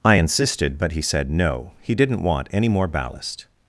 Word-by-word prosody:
I 110 -1 +8
insisted, 75 -5 +2
but 85 -1 -2
he 80 - -3
said 70 -2 0
no, 80 -6 -1
he 115 - -2
didn't 130 -3 +2
want 80 -7 -1
any 105 +4 +2
more 95 -3 +2
ballast. 70 -4 -6
80 Hz, 195 wpm, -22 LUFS, 70-100 Hz, -, I